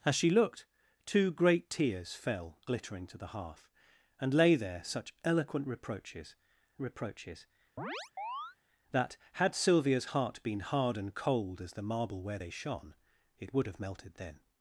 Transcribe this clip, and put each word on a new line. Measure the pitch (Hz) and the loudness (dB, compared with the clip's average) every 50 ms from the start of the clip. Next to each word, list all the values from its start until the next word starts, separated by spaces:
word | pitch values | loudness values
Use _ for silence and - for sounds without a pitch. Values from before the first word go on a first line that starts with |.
| _ | _
As | 151 139 | 2 2
she | - - 170 | 4 4 6
looked, | 175 226 226 - - - - _ _ _ _ _ _ _ _ | 6 6 6 4 0 -10 -20 _ _ _ _ _ _ _ _
two | - - 208 196 190 | 4 4 6 6 4
great | 156 - 175 175 170 175 - _ | 4 4 6 6 6 4 2 _
tears | - - 156 123 95 90 90 - - | 0 2 2 2 2 -2 -6 -8 -12
fell | - - 131 110 90 85 82 80 _ _ | -6 -2 -2 -2 -2 -4 -10 -12 _ _
glittering | - 123 110 - - 107 90 90 | -2 -2 -2 -2 -6 -8 -8 -8
to | 87 - | -10 -10
the | - - 87 - | -12 -10 -8 -6
hearth, | 107 90 82 78 - - _ _ _ _ _ _ _ _ _ _ _ | -6 -6 -8 -10 -14 -20 _ _ _ _ _ _ _ _ _ _ _
and | 135 131 135 | -2 2 4
lay | 156 165 170 170 | 6 8 8 6
there | 127 107 92 90 87 - | 6 2 -4 -6 -6 -8
such | - - 120 - - _ _ - | -6 -6 -6 -6 -8 _ _ 0
eloquent | 165 165 165 143 - - - 143 | 2 2 2 2 0 -2 -2 -2
reproaches | 139 120 - - - 110 92 - - - 82 76 - - _ _ _ _ _ _ _ _ - | -2 -6 -6 -4 -6 -6 -6 -8 -12 -12 -12 -14 -14 -18 _ _ _ _ _ _ _ _ -8
reproaches, | 135 120 _ - 123 104 - - - - 85 - - _ _ _ _ _ _ - - - 359 508 784 - _ 762 831 906 988 1077 1077 1077 1077 _ _ _ _ _ _ _ | -8 -8 _ -6 -8 -8 -8 -10 -12 -12 -12 -14 -16 _ _ _ _ _ _ -8 -8 -6 -6 -8 -10 -10 _ -8 -8 -6 -6 -8 -8 -10 -14 _ _ _ _ _ _ _
that, | - 131 127 - - _ _ _ _ | -2 -2 -2 -2 -8 _ _ _ _
had | - 180 190 - | 0 0 0 0
Sylvia's | - - 196 175 165 135 139 131 127 - | 2 4 6 6 6 6 4 2 2 0
heart | - - 143 127 113 - - | 0 -2 0 0 0 -4 -6
been | _ 117 107 101 | _ -4 -4 -4
hard | 98 - 147 143 131 123 113 | -2 -2 0 2 2 0 0
and | 110 98 101 - | -2 -6 -6 -8
cold | - - 147 135 117 104 92 92 87 | -2 0 2 2 2 0 -4 -6 -8
as | 92 87 - | -10 -10 -8
the | - 101 | -8 -6
marble | 104 113 117 117 101 98 92 | -4 -2 -2 -2 -4 -4 -6
where | 92 104 104 | -6 -6 -6
they | 95 90 87 | -6 -8 -10
shone, | - - - 151 123 80 78 78 - _ _ _ _ _ _ _ _ _ | -10 -8 -6 -6 -6 -6 -8 -14 -20 _ _ _ _ _ _ _ _ _
it | - 95 - | -14 -2 0
would | 135 127 | 0 0
have | 113 92 - | 0 -4 -6
melted | 98 95 95 - - 98 - | -6 -6 -6 -10 -14 -18 -12
then. | - 95 82 76 - _ _ _ _ | -10 -10 -10 -10 -14 _ _ _ _